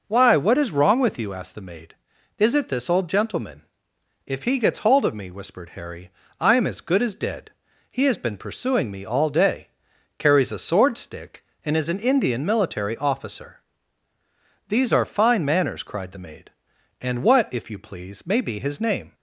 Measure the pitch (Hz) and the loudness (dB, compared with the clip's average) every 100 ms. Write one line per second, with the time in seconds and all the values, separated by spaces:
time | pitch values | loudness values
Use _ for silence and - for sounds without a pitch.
0 | _ 226 254 165 160 262 262 147 156 254 | _ 4 6 4 4 2 2 4 4 4
1 | 254 - 104 92 90 - 95 82 82 - | 0 -2 -6 -6 -10 -10 -12 -14 -16 -20
2 | _ _ _ _ 220 285 285 123 - 175 | _ _ _ _ 2 2 0 -4 2 0
3 | 175 196 220 160 95 71 _ _ _ _ | 2 -2 0 -4 -6 -12 _ _ _ _
4 | _ _ - 135 240 262 208 - 214 269 | _ _ -8 -4 -2 2 0 2 2 4
5 | 214 110 95 92 95 - 87 - 87 85 | 2 -4 -10 -10 -12 -12 -14 -10 -10 -10
6 | 90 _ _ _ 175 247 160 98 - 190 | -14 _ _ _ 2 2 0 -4 -2 0
7 | 240 - 110 73 - _ _ _ _ - | 0 -2 -4 -4 -12 _ _ _ _ 0
8 | 277 233 117 101 104 - 254 254 117 98 | 0 0 -4 -6 -6 -4 0 0 -2 -6
9 | 95 123 156 139 190 92 - _ _ _ | -4 0 0 2 2 0 -12 _ _ _
10 | _ _ 151 143 131 104 - 180 262 226 | _ _ 4 4 2 -2 0 4 2 0
11 | - 85 85 - _ _ 151 156 147 180 | -8 -10 -14 -18 _ _ -2 -2 0 -2
12 | 226 277 175 117 165 226 185 - 104 113 | 0 2 2 0 0 0 0 -2 -4 -2
13 | 147 131 104 - 73 - _ _ _ _ | -2 -2 -6 -10 -12 -20 _ _ _ _
14 | _ _ _ _ _ _ _ 226 262 139 | _ _ _ _ _ _ _ 0 2 2
15 | 110 - 226 226 143 170 147 82 - 104 | 2 2 2 2 2 0 0 -4 -8 -8
16 | 92 92 87 78 - _ _ _ _ _ | -8 -12 -14 -16 -20 _ _ _ _ _
17 | 127 123 165 254 - 120 - 98 - 90 | -6 0 4 4 2 -4 -6 -12 -10 -12
18 | 92 98 165 226 175 104 139 143 226 143 | -10 -12 -2 -2 -2 -4 -4 -4 -2 -2
19 | 82 _ | -6 _